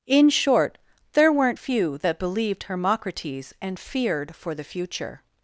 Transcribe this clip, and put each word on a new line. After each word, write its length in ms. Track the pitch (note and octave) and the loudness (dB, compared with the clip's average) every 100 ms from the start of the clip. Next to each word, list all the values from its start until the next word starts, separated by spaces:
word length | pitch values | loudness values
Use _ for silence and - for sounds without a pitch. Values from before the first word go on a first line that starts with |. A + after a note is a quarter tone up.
| - | 2
In 220 | C#4 D4 | 6 6
short, 480 | - - A#3 D3 _ _ _ _ | 4 2 2 2 _ _ _ _
there 180 | - D#4 | 4 4
weren't 280 | D4 B3+ | 4 0
few 420 | - - B3 E3+ C#3+ | -2 -2 0 0 0
that 200 | F3+ D#3 | -4 -2
believed 460 | F3+ G3 A3 F#3+ | -4 -2 -2 -4
Hermocrates 880 | - F#3 F#3 A3 F#3+ - D#3 C3+ - _ | -6 -4 -2 -2 -4 -8 -8 -10 -12 _
and 180 | F#3+ F#3 | -10 -10
feared 560 | - C4 A#3+ D3+ D3 | -6 -2 -2 -2 -6
for 200 | D#3+ F3 | -10 -8
the 80 | D3+ | -8
future. 580 | D3 F3+ F3 - C3+ - _ _ | -8 -8 -8 -8 -10 -10 _ _